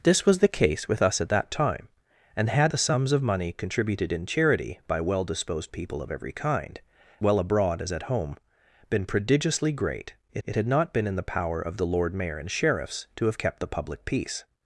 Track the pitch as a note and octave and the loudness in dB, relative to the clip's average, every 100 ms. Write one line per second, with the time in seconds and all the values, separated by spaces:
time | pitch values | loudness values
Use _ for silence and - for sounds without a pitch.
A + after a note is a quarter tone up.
0 | E3+ F3 - F#3 G3+ - D#2 D#2 - G#2+ | 6 6 4 6 4 4 2 2 -2 2
1 | F#2+ - F2 G#2 - - C#3+ E2 - _ | 2 2 0 0 0 -2 -2 -2 -12 _
2 | _ _ _ - A2 C#3+ D3+ D3 - C3 | _ _ _ -2 0 4 2 2 0 0
3 | C3+ C#3+ B2+ F#2+ E2+ - F#2+ - G#2+ G2 | 2 2 2 0 -2 -4 -4 0 0 0
4 | E2+ E2+ F2 - D#3+ B2 - - - E2 | 0 -2 -2 2 4 4 -2 -10 -2 0
5 | E2+ F#2+ F2+ E2 - D#2+ - - F2 D2 | 2 0 -2 -6 -4 -6 -6 -10 -8 -8
6 | C2+ D2 - - D3 B2 C#2+ - _ _ | -6 -8 -8 -6 -2 -2 -4 -16 _ _
7 | _ _ G2+ G2+ F2+ G#2 F#2+ E2+ F2+ E2 | _ _ 2 2 2 2 2 0 -4 -6
8 | - B2 D2+ C#2+ _ _ _ _ _ G#2+ | -2 -2 -2 -8 _ _ _ _ _ -2
9 | F#2+ G#2 G#2 C#3+ E3 - D#3 C#3 E2+ A#1 | 2 0 4 2 2 0 -2 0 -2 -2
10 | - - _ - - A2 A2+ C#3 E3+ A#2+ | -10 -18 _ -8 -2 -2 2 2 2 0
11 | G#2 F#2+ - F#2+ E2+ E2 E2+ G2+ F2 F2 | 0 -2 -2 -2 -2 -2 -4 -2 0 2
12 | F2 F#2+ F2 D2+ D#2+ - D#3+ G2 - - | 0 -2 -4 -6 -6 0 0 0 -4 -10
13 | - - A2+ - F2+ - - - D2 - | -14 -2 -2 0 -4 -4 -6 -4 -6 -8
14 | - C3 - - - _ | -4 -4 -4 -10 -14 _